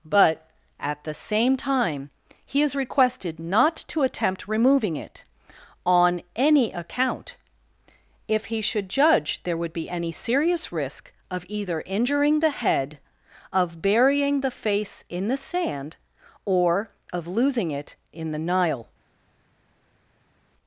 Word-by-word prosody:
But, 160 -2 +4 0.3
at 150 +1 -4
the 155 - -5
same 225 +10 +1
time, 185 - -1 0.4
he 280 - +1
is 295 -2 +1
requested 250 - +1
not 215 - +3
to 310 - 0
attempt 190 -7 -1
removing 220 - +3
it, - - -11 0.6
on 175 0 +4
any 275 -2 +4
account, 220 +9 -3 0.9
if 215 0 0
he 225 -1 -2
should 210 -2 0
judge 295 +9 +3
there 175 -2 -2
would 165 -1 -4
be 165 - -5
any 170 -1 -3
serious 300 - 0
risk - - -5 0.2
of 180 -1 -4
either 200 -6 -3
injuring 285 +9 +2
the 315 0 +3
head, 150 - -1 0.5
of 175 -3 0
burying 275 +7 +3
the 265 -1 0
face 210 -3 -2
in 180 +3 -3
the 260 +4 +1
sand, 160 - -3 0.5
or 185 +1 +2 0.2
of 175 -2 -5
losing 230 - +1
it 145 0 -7 0.2
in 160 -1 -6
the 155 - -4
Nile. 165 -7 0
205 Hz, 130 wpm, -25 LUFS, 170-265 Hz, 0.9 s, But